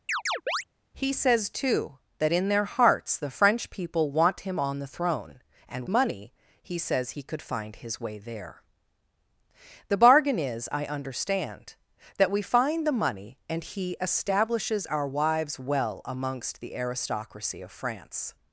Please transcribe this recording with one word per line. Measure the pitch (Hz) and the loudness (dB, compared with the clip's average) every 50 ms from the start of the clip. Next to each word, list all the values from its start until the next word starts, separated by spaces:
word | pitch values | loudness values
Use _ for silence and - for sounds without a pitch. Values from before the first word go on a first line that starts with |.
| _ - - - - - 855 - _ 539 - - - _ _ _ _ _ _ | _ -6 -6 -4 -4 -4 -6 -4 _ -2 -4 -4 -6 _ _ _ _ _ _
He | - 269 269 | -2 -2 -2
says, | 269 - - 262 240 226 208 - | 0 2 4 4 4 4 2 -4
too, | - - - 262 233 165 101 - - - _ _ _ _ | -6 -2 0 2 2 2 0 -2 -10 -18 _ _ _ _
that | 156 151 | 0 2
in | 165 175 190 | 2 2 2
their | 202 202 202 208 | 2 2 2 0
hearts | 190 - - 247 202 127 85 - - - | 0 2 6 6 6 6 4 0 -6 -6
the | - 151 135 | -4 -4 -8
French | - - 202 202 220 233 - - | 2 4 6 6 6 2 -4 -8
people | - - 180 165 - 170 160 143 | -6 -6 -6 -2 2 2 2 2
want | 139 151 165 175 185 - | 4 4 4 4 2 0
him | - 196 185 | -6 -4 -2
on | 175 143 139 139 143 | -2 -2 -2 -2 -4
the | 139 | -6
throne, | 135 - - 175 175 156 117 85 78 73 - _ _ _ - - | -8 -6 -4 -2 0 0 -2 -4 -10 -16 -20 _ _ _ -20 -16
and, | - - 127 123 117 | -10 -8 -6 -4 0
money, | 196 240 269 214 120 98 101 113 _ _ _ _ _ _ _ | 2 2 2 2 -2 -6 -10 -18 _ _ _ _ _ _ _
he | - 180 165 | -8 -6 -6
says | - - 156 127 127 - | -2 0 0 0 0 -2
he | - 151 135 | -6 -10 -8
could | - 160 143 - | -8 -8 -8 -6
find | - 135 113 107 110 107 | -4 -4 -4 -4 -6 -12
his | - - 117 110 - | -12 -10 -10 -8 -6
way | 117 110 107 | -6 -6 -6
there. | 104 101 117 117 104 90 85 - - _ _ _ _ _ _ _ _ _ _ _ _ _ _ _ _ _ _ _ - - - - - - _ | -8 -10 -10 -8 -8 -10 -10 -14 -16 _ _ _ _ _ _ _ _ _ _ _ _ _ _ _ _ _ _ _ -20 -20 -20 -20 -20 -4 _
The | 202 | 4
bargain | 185 233 240 262 302 269 285 254 185 | 8 10 10 10 10 6 4 0 2
is, | 147 131 117 117 120 - | 0 0 -2 -4 -6 -4
I | - 147 147 | -4 -4 -2
understand, | - 147 143 135 135 127 - - - 196 196 156 113 101 - - - - _ _ _ _ _ - - _ | -2 -4 -6 -6 -6 -6 -6 -2 -2 -2 -2 -2 -4 -8 -12 -16 -20 -20 _ _ _ _ _ -20 -20 _
that | - 196 175 | 2 2 4
we | 196 208 | 4 -2
find | 196 - - 240 254 294 320 330 311 | 0 4 4 4 4 4 0 0 0
the | 302 269 | 0 0
money, | 226 170 135 110 95 101 110 123 _ _ - | 2 0 0 -2 -4 -12 -14 -16 _ _ -4
and | 165 165 160 | -4 -4 -4
he | - - 202 185 180 180 - | -6 -6 -4 -4 -4 -4 -4
establishes | 185 180 - - - - 190 196 220 220 233 220 - - 226 208 - | -4 -4 -2 -4 -2 0 2 2 2 2 0 -4 -2 -2 -4 -4 -2
our | - 156 151 143 | -2 -2 -2 -2
wives | 139 131 143 151 160 160 160 160 151 - - | -2 0 0 0 2 2 0 -2 -4 -8 -8
well | 127 127 143 139 123 113 98 - - | -2 0 0 2 2 0 -2 -6 -8
amongst | - 127 131 131 131 131 123 - - - - | -6 -6 -4 -4 -4 -4 -4 -8 -10 -10 -10
the | - 110 - | -10 -8 -6
aristocracy | 120 127 123 127 127 - - 123 107 110 - - 107 - - - 87 | -4 -4 -4 -4 -4 -4 -4 -4 -4 -4 -8 -12 -8 -8 -8 -8 -8
of | 92 98 - | -12 -14 -12
France. | - - 123 113 98 80 - - - - - - _ _ _ | -6 -6 -6 -6 -6 -12 -12 -10 -10 -10 -10 -12 _ _ _